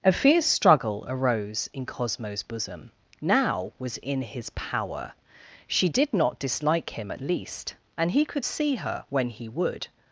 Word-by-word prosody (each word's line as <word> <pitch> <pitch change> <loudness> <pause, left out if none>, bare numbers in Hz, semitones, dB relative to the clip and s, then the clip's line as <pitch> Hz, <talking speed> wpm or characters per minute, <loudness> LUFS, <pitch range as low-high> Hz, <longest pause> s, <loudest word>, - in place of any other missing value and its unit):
A 190 - +8
fierce 300 - +6
struggle 110 - +5
arose 115 -5 0
in 135 -3 -6
Cosmo's 110 -4 -3
bosom. 115 -2 -7 0.3
Now - - +2
was 125 -2 -5
in 135 0 -3
his 115 0 -8
power. - - -5 0.5
She 180 - +3
did 275 - +2
not 175 - +2
dislike 150 +5 0
him 105 -3 -7
at - - -8
least; 175 +6 -4 0.2
and 165 +2 +2
he 290 +6 +5
could 285 -4 -4
see 295 +1 0
her - - -5
when 130 -3 +1
he 115 0 -10
would. - - -2
130 Hz, 160 wpm, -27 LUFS, 115-180 Hz, 0.5 s, A